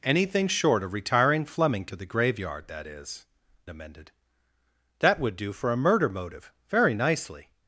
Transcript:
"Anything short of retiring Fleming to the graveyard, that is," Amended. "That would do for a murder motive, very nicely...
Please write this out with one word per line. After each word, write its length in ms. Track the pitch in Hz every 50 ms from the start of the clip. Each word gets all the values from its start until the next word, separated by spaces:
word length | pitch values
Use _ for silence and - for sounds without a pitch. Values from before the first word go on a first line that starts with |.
| -
"Anything 440 | 131 143 175 196 190 - 196 190
short 340 | 185 - - - 160 120 101
of 120 | 92 90 95
retiring 520 | 104 - - - 120 123 143 151 156 151
Fleming 400 | - - - 160 151 123 98 92
to 100 | - -
the 120 | 87 95
graveyard, 600 | 87 - 113 117 127 120 104 95 82 73 76 73
that 200 | - 80 78 76
is," 400 | 76 73 73 71 - - - _ _ _ _ _ _ _ _ _ -
Amended. 420 | 80 78 78 78 76 78 78 - _ _ _ _ _ _ _ _ _ _ _ _ _ _ _ _ _ _
"That 180 | - 175 208 -
would 180 | 139 113 92
do 160 | 90 104 101
for 180 | 101 - - 123
a 60 | 120
murder 320 | 123 135 175 220 220 165 117
motive, 420 | 95 95 90 85 73 76 - - _ _ _ _
very 260 | - 226 240 160 113
nicely... 560 | 101 123 156 165 156 - - 78 71 73 _ _ _ _